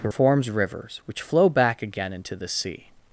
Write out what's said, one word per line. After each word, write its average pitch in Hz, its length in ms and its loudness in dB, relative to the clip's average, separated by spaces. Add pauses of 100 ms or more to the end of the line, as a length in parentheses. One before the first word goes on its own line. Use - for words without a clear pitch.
The 110 80 -2
forms 131 420 4
rivers, 107 560 -4
which - 160 -10
flow 170 260 4
back 123 360 2
again 98 280 -6
into 95 240 -10
the 90 120 -10
sea. - 400 -8 (260)